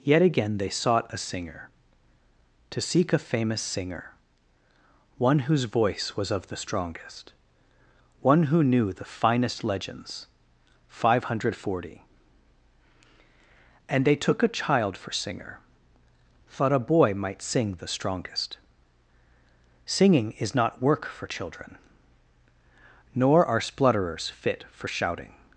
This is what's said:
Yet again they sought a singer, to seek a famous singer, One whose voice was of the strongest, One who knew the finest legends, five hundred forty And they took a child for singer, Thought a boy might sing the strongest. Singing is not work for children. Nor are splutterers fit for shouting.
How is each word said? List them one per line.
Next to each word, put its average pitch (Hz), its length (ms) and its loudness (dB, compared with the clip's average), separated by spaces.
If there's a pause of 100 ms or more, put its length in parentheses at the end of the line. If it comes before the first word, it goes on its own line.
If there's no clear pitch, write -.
Yet 147 180 6
again 123 360 2
they 98 120 -4
sought - 440 0
a 104 40 -10
singer, 87 520 -10 (1000)
to - 100 -6
seek 170 320 2
a 156 60 2
famous 113 420 -4
singer, 90 540 -8 (1000)
One 135 220 4
whose 135 260 0
voice 110 520 -2
was 101 140 -4
of 98 160 -4
the - 80 -12
strongest, - 800 -8 (840)
One 151 240 6
who 156 200 4
knew 123 300 2
the - 120 -12
finest 120 580 0
legends, - 600 -6 (600)
five 117 380 0
hundred 110 300 -2
forty 90 460 -8 (1900)
And 135 160 0
they 147 120 6
took 143 260 0
a - 140 0
child 110 420 -2
for - 140 -14
singer, - 480 -10 (880)
Thought 135 240 0
a 135 80 2
boy 127 340 4
might 98 280 -6
sing 107 340 -2
the 92 120 -14
strongest. - 680 -6 (1300)
Singing 143 540 4
is 113 160 -4
not 113 280 2
work 143 220 2
for - 220 -12
children. - 500 -12 (1400)
Nor 139 300 4
are 113 160 0
splutterers 101 720 0
fit - 380 -4
for - 180 -12
shouting. 82 520 -6 (180)